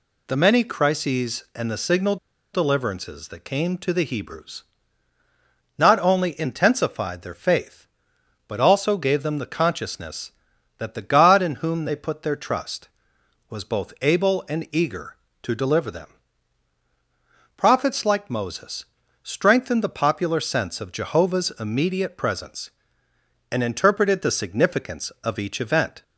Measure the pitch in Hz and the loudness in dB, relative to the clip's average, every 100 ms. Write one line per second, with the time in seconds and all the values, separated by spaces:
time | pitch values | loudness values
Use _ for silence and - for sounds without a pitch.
0 | _ _ - 131 180 240 233 - 147 156 | _ _ -4 2 4 4 0 0 2 2
1 | 147 127 120 - _ - 117 104 - 180 | -2 -2 -2 -6 _ -6 -4 -4 0 0
2 | 196 202 _ _ _ - 151 139 123 92 | 0 -4 _ _ _ -2 2 2 0 -4
3 | - 73 78 85 - 135 175 180 - 175 | -10 -14 -14 -16 -8 -4 -2 -2 -2 -2
4 | 143 117 - - - - _ _ _ _ | -2 -4 -6 -14 -16 -18 _ _ _ _
5 | _ _ _ _ _ _ _ - 165 208 | _ _ _ _ _ _ _ 4 4 6
6 | 180 185 180 151 151 - 202 254 151 - | 4 2 0 -2 -6 2 2 2 -2 -2
7 | 95 90 90 85 - 156 - - _ _ | -6 -6 -12 -4 0 0 0 -20 _ _
8 | _ _ _ _ _ 104 143 196 - 202 | _ _ _ _ _ 2 4 4 2 0
9 | 139 143 147 147 123 - 165 170 - - | 0 0 -2 -6 -6 0 0 0 -8 -10
10 | 82 - - _ _ _ _ _ 113 - | -12 -12 -16 _ _ _ _ _ -8 -8
11 | 95 143 170 196 180 135 165 165 151 143 | 0 6 8 6 2 -4 -4 -4 -4 -6
12 | - 151 151 143 - 98 - - - _ | -6 -6 -4 -6 -4 -6 -4 -14 -16 _
13 | _ _ _ _ _ 107 - 107 90 - | _ _ _ _ _ -12 -4 -4 -4 -2
14 | 139 170 190 190 165 160 - 151 160 92 | 0 2 2 0 -4 -6 -4 -2 -2 -6
15 | - _ _ _ - 117 135 156 123 82 | -14 _ _ _ -6 -4 0 0 0 -12
16 | 73 _ _ _ _ _ _ _ _ _ | -16 _ _ _ _ _ _ _ _ _
17 | _ _ _ _ _ _ 202 254 277 - | _ _ _ _ _ _ 4 6 2 0
18 | 208 202 - 117 95 - - - - _ | 0 0 0 -4 -4 -8 -14 -16 -16 _
19 | _ _ - - 196 247 254 240 196 - | _ _ -14 2 4 4 2 -2 -2 2
20 | 147 - 170 160 - 131 92 - 95 - | 0 2 -2 -2 0 -2 -2 -6 -10 -8
21 | 92 156 185 185 180 - 107 120 175 185 | 0 2 2 0 -4 -6 -4 0 0 -2
22 | 185 - 120 95 76 - - _ _ _ | -6 -4 -4 -4 -10 -16 -18 _ _ _
23 | _ _ _ _ _ 123 120 - 196 202 | _ _ _ _ _ -2 -2 4 2 4
24 | 196 190 113 - 98 104 175 - - 78 | 0 2 0 -2 -4 2 2 2 -6 -10
25 | - - 113 104 101 - 110 160 131 - | -12 -6 -6 -4 -8 -6 0 0 0 -8
26 | _ | _